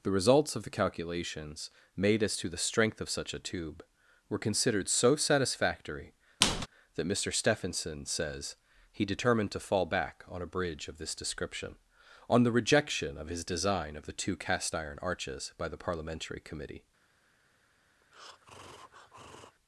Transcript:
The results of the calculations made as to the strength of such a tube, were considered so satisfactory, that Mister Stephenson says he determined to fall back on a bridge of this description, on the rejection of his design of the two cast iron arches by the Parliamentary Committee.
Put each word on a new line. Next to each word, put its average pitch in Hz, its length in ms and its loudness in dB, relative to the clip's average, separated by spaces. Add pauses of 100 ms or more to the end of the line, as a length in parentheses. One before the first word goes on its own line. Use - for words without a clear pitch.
The 101 80 2
results 120 440 6
of 110 80 -6
the - 80 -10
calculations 85 960 -4 (260)
made 104 280 4
as 101 140 0
to 95 120 -4
the 82 80 -6
strength - 440 2
of 87 80 -6
such - 240 -4
a 71 60 -6
tube, 80 440 -6 (460)
were 104 100 -2
considered 104 480 2
so 123 280 6
satisfactory, 107 960 0 (800)
that 80 120 0
Mister 95 260 0
Stephenson 85 720 0
says 71 500 -4 (360)
he 104 140 0
determined 104 460 2
to 92 80 -6
fall 92 260 2
back 82 420 -2
on 90 140 -8
a 85 60 -8
bridge 85 400 -4
of 80 100 -14
this 92 160 -6
description, - 640 -6 (520)
on 120 160 8
the 120 80 4
rejection 113 680 2
of 76 100 -10
his 85 160 -4
design 85 520 -2
of 76 100 -12
the 78 60 -10
two - 240 -4
cast - 400 -2
iron 76 260 -6
arches 78 560 -6
by 82 120 -4
the 76 80 -8
Parliamentary 80 640 -6
Committee. - 460 -10 (2750)